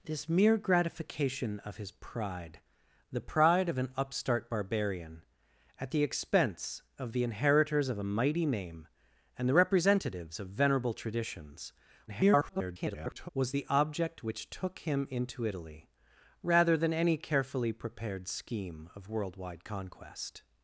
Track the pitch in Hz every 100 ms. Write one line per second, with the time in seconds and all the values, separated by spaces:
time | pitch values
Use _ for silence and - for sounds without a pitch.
0 | - 156 - 170 214 220 - 175 170 -
1 | 151 - 139 - 117 104 107 98 101 _
2 | - 120 104 90 82 82 _ _ _ _
3 | _ 123 - 160 156 180 175 131 131 -
4 | 131 - - 120 - 110 98 110 104 92
5 | 80 80 _ _ _ _ _ - 135 151
6 | 147 - - 190 127 87 - - _ -
7 | 123 120 120 104 143 147 151 147 131 101
8 | 101 104 139 156 160 110 90 82 78 _
9 | _ _ _ - 127 147 185 185 175 202
10 | - 90 82 - 95 101 143 139 123 110
11 | 117 117 113 - 76 73 - _ _ _
12 | - 101 196 208 - 190 92 92 113 101
13 | 113 - - 135 131 143 - 143 151 156
14 | 165 - 110 - - - 185 - - 139
15 | 139 127 123 - 113 95 80 76 _ _
16 | _ _ _ _ 170 170 170 160 160 160
17 | 170 156 - 143 127 135 117 107 113 -
18 | 113 95 92 - - 113 92 80 80 104
19 | 95 110 98 90 92 85 - 104 92 -
20 | - - - - _ _